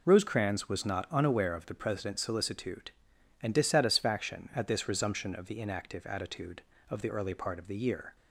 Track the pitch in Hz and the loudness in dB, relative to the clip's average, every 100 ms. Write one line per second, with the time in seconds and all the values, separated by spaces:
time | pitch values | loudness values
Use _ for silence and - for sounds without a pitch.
0 | 165 202 202 123 101 104 - 98 107 92 | 8 8 8 2 2 0 -2 -2 0 -2
1 | - 139 147 117 92 85 - - 110 98 | 0 2 4 4 2 -2 -8 -6 -4 -2
2 | 101 98 - 113 - 95 95 92 - _ | -4 -4 -2 -2 -2 -6 -8 -10 -14 _
3 | _ _ _ _ 117 110 143 156 120 - | _ _ _ _ 2 2 6 4 6 2
4 | - - - 90 - - 110 110 - 98 | 2 -2 -4 -10 -8 -6 0 -2 0 -2
5 | 104 101 101 87 90 110 104 92 - 87 | 0 -2 -6 -8 -8 -6 -4 -6 -6 -12
6 | - 101 - - 87 90 - - - 123 | -8 -8 -6 -8 -10 -12 -18 -20 -8 -4
7 | 113 110 95 90 98 87 85 101 123 92 | -2 -2 -2 -2 -4 -6 -8 -2 -2 -2
8 | - - _ | -6 -18 _